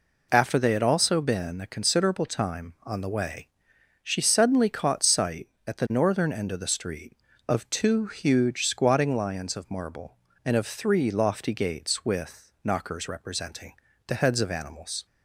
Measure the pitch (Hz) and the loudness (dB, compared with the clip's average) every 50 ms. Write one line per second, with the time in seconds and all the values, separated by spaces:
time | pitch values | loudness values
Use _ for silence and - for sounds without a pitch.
0 | _ _ _ _ _ _ - 120 123 - - 139 123 120 107 107 113 117 143 170 | _ _ _ _ _ _ 6 6 6 6 2 2 4 4 2 4 4 2 4 4
1 | - - 180 165 147 135 117 95 87 82 87 90 95 - - 117 104 - - 175 | 2 2 2 0 2 0 0 0 -2 -4 -6 -8 -10 -10 -8 -2 -2 2 2 2
2 | 185 190 180 - 165 - - - 110 90 85 87 85 87 - _ _ 113 110 98 | 2 2 0 -2 -4 -4 -2 -2 -2 -2 -4 -8 -10 -14 -16 _ _ -8 -8 -6
3 | 95 95 104 107 95 80 76 - - _ _ _ _ _ _ _ _ _ _ _ | -4 -4 -4 -4 -4 -4 -6 -12 -16 _ _ _ _ _ _ _ _ _ _ _
4 | _ - - - - - - - 220 240 269 254 233 208 - - - 143 135 - | _ -4 -4 0 2 2 4 6 4 6 6 4 4 2 0 0 0 0 2 4
5 | - - - - 101 87 80 87 - _ _ _ _ - 110 - 131 - 113 123 | 2 2 4 2 0 -2 -4 -8 -12 _ _ _ _ -10 -4 -4 -2 0 2 2
6 | 156 190 196 190 175 156 117 107 104 95 95 90 92 - - - - 92 80 73 | 2 2 2 0 0 -2 -2 -4 -4 -4 -4 -4 -4 -4 -4 -4 -4 -8 -8 -8
7 | 80 - _ _ _ _ _ _ _ - 123 117 - _ - - - 220 220 220 | -10 -16 _ _ _ _ _ _ _ 0 0 0 0 _ -4 0 2 2 2 2
8 | 220 202 - - - 151 131 127 123 123 123 - - - - - 135 123 131 143 | 0 -4 -8 -2 2 4 4 4 4 2 0 -2 -4 -4 0 2 4 4 4 4
9 | 147 143 135 117 104 98 95 95 92 92 - 104 90 _ 98 92 87 82 82 85 | 2 0 0 0 -2 -2 -4 -6 -6 -8 -8 -10 -8 _ -8 -6 -6 -8 -10 -12
10 | 85 - _ _ _ _ _ _ _ 127 120 117 107 - - - - 220 202 185 | -16 -16 _ _ _ _ _ _ _ 0 0 0 0 -2 -10 -4 0 2 2 2
11 | 139 110 98 101 110 107 95 - - - 107 - 101 87 82 69 - - - - | 2 2 2 2 2 2 0 -2 -4 -6 -2 -2 -2 -2 -2 -6 -4 -4 -4 -2
12 | _ - 101 87 82 - - - - _ _ _ _ 110 98 90 - - 82 85 | _ -2 -2 -2 -4 -10 -16 -20 -20 _ _ _ _ -2 -2 -2 -2 -8 -8 -8
13 | - - 87 - _ 98 90 - 85 82 - - - - - _ _ _ _ _ | -8 -8 -10 -10 _ -8 -8 -8 -8 -8 -12 -16 -16 -18 -20 _ _ _ _ _
14 | _ - 117 - - 131 120 120 113 90 87 82 76 73 78 76 78 - - - | _ -6 0 2 2 2 4 2 -2 -2 -2 -6 -6 -10 -14 -16 -12 -10 -10 -10
15 | - _ _ _ | -12 _ _ _